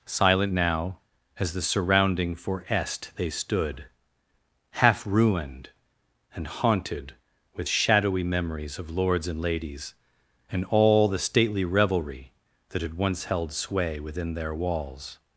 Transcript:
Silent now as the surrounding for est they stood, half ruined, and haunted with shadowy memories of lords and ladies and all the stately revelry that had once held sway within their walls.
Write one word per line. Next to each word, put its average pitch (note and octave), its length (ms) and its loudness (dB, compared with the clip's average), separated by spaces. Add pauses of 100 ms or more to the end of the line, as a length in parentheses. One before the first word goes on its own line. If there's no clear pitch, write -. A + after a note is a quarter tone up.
Silent F#2+ 460 2
now F2 520 0 (380)
as F2 140 -2
the F#2 80 -4
surrounding F#2 720 2
for F#2 360 -6
est - 480 -4
they F2 120 -2
stood, D#2 580 -4 (840)
half A#2 340 4
ruined, F#2 680 0 (640)
and D#2+ 140 -6
haunted F2+ 680 -2 (380)
with - 160 -6
shadowy G2 540 2
memories E2 560 -4
of E2 140 -10
lords F2+ 360 2
and D#2+ 140 -4
ladies E2 540 -4 (560)
and F#2 140 -2
all G#2+ 420 6
the G2 120 -2
stately G#2+ 440 0
revelry F2 680 0 (380)
that E2+ 140 -2
had D#2+ 100 -6
once F#2 300 -2
held E2+ 280 -4
sway E2+ 480 -4
within D#2 360 -6
their D#2+ 180 -6
walls. D#2 640 -6 (180)